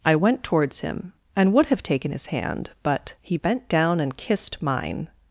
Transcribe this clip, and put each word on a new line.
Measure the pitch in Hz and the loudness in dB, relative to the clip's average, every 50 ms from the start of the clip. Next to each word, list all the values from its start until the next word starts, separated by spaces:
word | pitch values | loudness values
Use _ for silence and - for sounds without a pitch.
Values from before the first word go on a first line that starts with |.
| _ | _
I | 160 156 | 4 4
went | 156 180 220 262 262 | 4 4 2 2 0
towards | - - 180 160 147 135 - - | -2 0 2 2 2 0 -2 -8
him, | - - - - - 180 _ _ _ _ _ | -8 -6 -6 -8 -10 -12 _ _ _ _ _
and | 196 190 190 202 | 2 4 6 6
would | 269 311 | 4 4
have | - 269 185 - | 4 0 -2 0
taken | - 143 131 - | -2 -2 -2 -2
his | 147 - - - | -4 -6 -6 -8
hand, | - - 123 - - - - - - - _ _ | -6 -4 -4 -4 -4 -4 -6 -8 -10 -12 _ _
but | 147 143 - - - - _ | -2 -2 -2 -4 -12 -20 _
he | _ - 180 | _ -4 -4
bent | 160 - 170 240 254 - | -2 0 0 -2 -2 -2
down | _ - 160 160 165 175 170 | _ 0 2 2 2 2 0
and | 147 139 - | 0 -2 -4
kissed | - - - 214 196 - - - - | -8 -2 -2 0 0 0 -4 -6 -4
mine. | 165 143 131 - - 78 - - 156 - _ _ _ _ | -2 -2 -2 -2 -4 -6 -8 -8 -10 -12 _ _ _ _